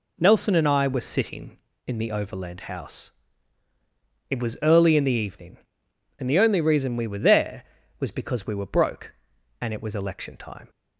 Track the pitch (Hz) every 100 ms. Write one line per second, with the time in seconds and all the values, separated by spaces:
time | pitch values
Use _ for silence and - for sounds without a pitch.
0 | _ _ 170 214 - 180 151 143 139 131
1 | - - - 107 107 - _ _ - 113
2 | 113 104 101 95 90 90 - 90 76 -
3 | - _ _ _ _ _ _ _ _ _
4 | _ _ _ 127 120 - 156 165 170 156
5 | 139 117 104 - 87 127 _ _ _ _
6 | _ _ 127 156 226 190 156 151 131 120
7 | 113 101 147 190 - 120 _ _ _ _
8 | 127 - - 120 - 101 101 170 160 -
9 | - _ _ _ _ _ 117 107 110 104
10 | 98 - - 71 - - - _ _